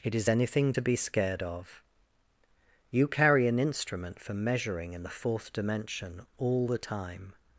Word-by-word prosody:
"It 115 0 -2
is 110 -1 +3
anything 125 +4 +3
to 130 - 0
be 125 0 +2
scared 95 -5 0
of. 90 0 -10 1.1
You 135 +4 +4
carry 145 -4 +6
an 120 +1 +2
instrument 100 - -2
for - - -10
measuring 105 -6 -2
in 85 0 -10
the 90 - -9
fourth 115 -3 -4
dimension 105 -2 -5
all 125 -1 +1
the 120 0 0
time. 95 -3 -9
110 Hz, 160 wpm, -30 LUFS, 95-125 Hz, 1.1 s, carry